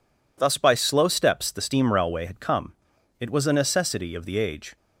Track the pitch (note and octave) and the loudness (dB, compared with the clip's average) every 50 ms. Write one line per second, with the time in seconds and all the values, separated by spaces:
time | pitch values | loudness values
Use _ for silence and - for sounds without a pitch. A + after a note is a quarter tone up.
0 | _ _ _ _ _ _ _ - C3+ C#3 - - - C#3 B2 - - - C#3 C#3+ | _ _ _ _ _ _ _ -2 0 0 0 4 4 4 4 4 0 0 2 2
1 | D#3 F3+ - - - C3+ E2 - - - - G2 - - - C3+ C3 A#2+ G#2 F#2+ | 2 2 2 2 2 2 2 2 -4 -8 -6 -8 -6 -2 0 2 2 4 2 2
2 | F2 E2+ E2+ E2 E2+ F#2 F#2 - - - D3 G2 - - - _ _ _ _ _ | 2 0 -2 -4 -6 -8 -10 -8 -4 -2 -2 -2 -2 -8 -18 _ _ _ _ _
3 | _ _ _ _ B2 A#2 A2 D3 C#3 D3+ C#3+ D3 C3+ - - F#3 F3 - - F#2+ | _ _ _ _ -8 -4 -2 -2 0 2 2 2 0 0 0 -2 -2 -2 -4 -4
4 | F2+ E2+ E2+ E2+ E2+ F2 F#2 G#2 A2 F2+ D2+ D2+ - - - _ _ _ _ _ | -6 -6 -8 -8 -8 -4 -2 -2 -2 -2 -4 -8 -14 -18 -20 _ _ _ _ _